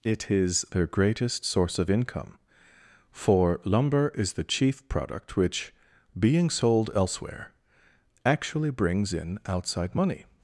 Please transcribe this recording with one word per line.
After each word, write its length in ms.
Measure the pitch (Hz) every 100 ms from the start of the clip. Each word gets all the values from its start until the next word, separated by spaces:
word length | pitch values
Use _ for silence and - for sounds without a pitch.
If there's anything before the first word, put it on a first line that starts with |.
It 280 | 113 107 -
is 320 | 101 92 90 -
their 160 | 92 82
greatest 580 | - 98 113 120 -
source 320 | - - 87 -
of 140 | 87
income, 480 | 104 120 - 53 - _ _ - - - _ _
for 480 | - - 95 87 87 98
lumber 440 | 107 143 143 147 -
is 180 | 98
the 120 | - 87
chief 420 | - 131 135 _
product 480 | - - - - -
which, 380 | 90 - - _ _ _ _ 92
being 320 | 110 165 170
sold 400 | - 117 113 110 104
elsewhere, 560 | 92 - - - - _ _ _ _ _ _ _
actually 460 | 120 147 - 151 151
brings 420 | 127 90 92 98
in 280 | 85 82 98 -
outside 480 | 90 - - 90
money. 300 | - 190 - - _